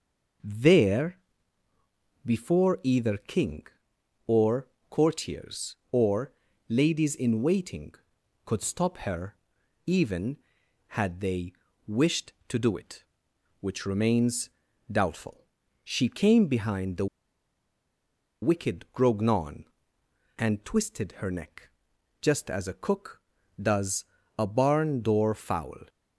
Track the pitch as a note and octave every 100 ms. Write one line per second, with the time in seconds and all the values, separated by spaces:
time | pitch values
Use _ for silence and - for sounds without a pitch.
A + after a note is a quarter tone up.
0 | _ _ _ _ G#2+ G#2 C#3 F#3 G2+ G#2+
1 | E3 - _ _ _ _ _ _ _ _
2 | _ _ A#2 A2+ - F3 F#3 - C3 B2+
3 | A2+ G2+ - F#3 A2 D2 - _ _ _
4 | _ _ - A2+ A2 B2 - _ _ -
5 | D#3+ - - D2 - - - - _ B2+
6 | G#2+ G2+ C#3 _ _ _ _ A#2 D3+ D#3
7 | D3+ - B2 A2 C#3 G3 F3+ D#2 D2 -
8 | _ _ _ _ - G#2+ - - F3 -
9 | - F2 F#2+ _ _ _ _ _ - F#3
10 | B2+ F2+ G#2+ D3 _ _ _ _ _ -
11 | G2 F2 G2 F#2 F2+ _ _ _ - G#2+
12 | E3 - - _ _ A#2+ A#2 F2+ - -
13 | _ _ _ _ _ _ G2 - G2 G2
14 | A2 A#2 A#2+ A#2+ - _ _ _ - G#2+
15 | F#2 - - _ _ _ _ _ - -
16 | A#3+ - G3+ A#3 F3+ B2 G#2 F#2+ F#2+ F2+
17 | G2 _ _ _ _ _ _ _ _ _
18 | _ _ _ _ A#2+ F3 C3 F2+ - -
19 | B2 G#2 A2+ G2+ D2 D2 - _ _ _
20 | _ _ _ - A2+ G#2 - A3 - -
21 | F#2 - G2+ F2+ D2+ - - _ _ _
22 | _ _ D3+ D3 - F#2 F#2 - - G3+
23 | - - _ _ _ - G#2+ G2+ G2 -
24 | - _ _ - G#2+ A2 C3+ D3+ D#3 C3+
25 | A2 G#2+ G#2+ G#2+ - F2+ C#2 - - _
26 | _